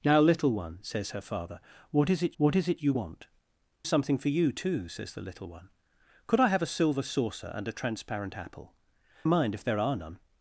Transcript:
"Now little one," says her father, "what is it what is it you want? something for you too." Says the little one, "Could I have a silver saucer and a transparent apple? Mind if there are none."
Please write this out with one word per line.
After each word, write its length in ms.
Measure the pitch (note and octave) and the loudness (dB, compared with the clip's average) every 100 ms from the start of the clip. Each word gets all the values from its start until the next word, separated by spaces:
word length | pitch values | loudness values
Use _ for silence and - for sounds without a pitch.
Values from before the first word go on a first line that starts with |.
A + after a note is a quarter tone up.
"Now 160 | D3 D3+ | 6 6
little 320 | D#3 E3 C#3+ | 6 6 2
one," 280 | G#2+ E2+ F2 | 0 -4 -10
says 300 | - G#2+ G2 | -8 -6 -6
her 100 | G2+ | -8
father, 380 | - G2 E2+ F2 - - _ | -6 -8 -8 -14 -18 -20 _
"what 180 | D3 D3 | 2 2
is 140 | F#3 | 2
it 140 | E3+ - | 0 2
what 180 | D3 | 4
is 140 | F3+ E3+ | 4 2
it 140 | - | 0
you 100 | C#3+ | 0
want? 380 | C3 F2 - - _ _ _ _ _ | 0 -4 -12 -20 _ _ _ _ _
something 340 | - D3+ C3+ C#3 | 0 0 2 0
for 120 | D3 | 2
you 220 | D3+ D#3+ | 2 2
too." 360 | - F#3+ D#3 E2+ | 0 -4 -4 -6
Says 260 | - G#2 | -8 -10
the 80 | - | -8
little 260 | F#2+ - F#2 | -10 -10 -14
one, 220 | E2+ F#2 _ _ _ _ _ - | -14 -20 _ _ _ _ _ -2
"Could 120 | A#3 | 2
I 100 | B3 | 4
have 120 | F#3 | 2
a 60 | E3 | 0
silver 340 | - D#3+ C#3 | 2 2 2
saucer 500 | C3+ - A2+ - F2+ G2 | -2 -2 -2 -4 -10 -6
and 120 | G2+ | -6
a 40 | |
transparent 680 | - B2 A2 - G#2 G2+ F#2+ | -4 -6 -6 -6 -6 -6 -10
apple? 360 | E2+ - - _ _ _ _ _ D#3+ | -12 -14 -18 _ _ _ _ _ 0
Mind 280 | E3+ A#2+ | 2 2
if 100 | F#2+ | -2
there 160 | - G#2+ | -2 0
are 160 | A#2 A#2+ | 0 -2
none." 240 | D#2+ - _ _ | -8 -14 _ _